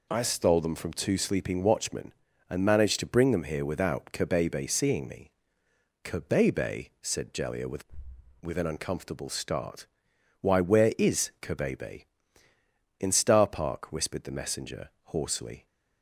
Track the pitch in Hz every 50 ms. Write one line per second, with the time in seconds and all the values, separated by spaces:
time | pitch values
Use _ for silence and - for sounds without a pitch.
0 | _ _ - 117 123 - - - - 95 85 85 78 82 80 - - 85 78 -
1 | - - 98 92 - - 101 95 - - 92 90 92 104 110 - - - - -
2 | - - _ _ _ _ _ _ _ _ - 90 95 107 107 107 107 98 - -
3 | - 73 - 120 131 135 117 87 78 73 78 71 71 71 76 69 95 90 71 62
4 | - - - - 95 73 92 87 85 80 - 69 69 67 - - 143 139 131 80
5 | 67 58 - 57 - _ _ _ _ _ _ _ _ _ _ _ _ _ _ _
6 | _ - - 87 76 _ 120 165 233 190 - 78 65 55 52 55 62 _ _ _
7 | - - - - 64 - - - 73 60 60 62 64 64 67 73 - _ - -
8 | - - - - - - - _ - 82 82 90 85 80 78 76 - - 92 82
9 | - - 80 - 71 67 - - - - - 67 57 50 - - - _ _ _
10 | _ _ _ _ _ _ _ _ - 95 95 92 90 87 104 110 110 110 - -
11 | 208 - - - - - _ _ - - 85 - 73 67 65 - 58 50 50 -
12 | _ _ _ _ _ _ _ _ _ _ _ _ _ _ _ _ _ _ _ _
13 | - 95 95 - - - 110 107 104 - - - 78 67 60 - - - - 78
14 | - - - 69 - 69 67 69 69 - - - 67 62 60 50 50 - _ _
15 | _ - - 80 69 - - - 57 57 57 62 _ _ _ _ _ _ _ _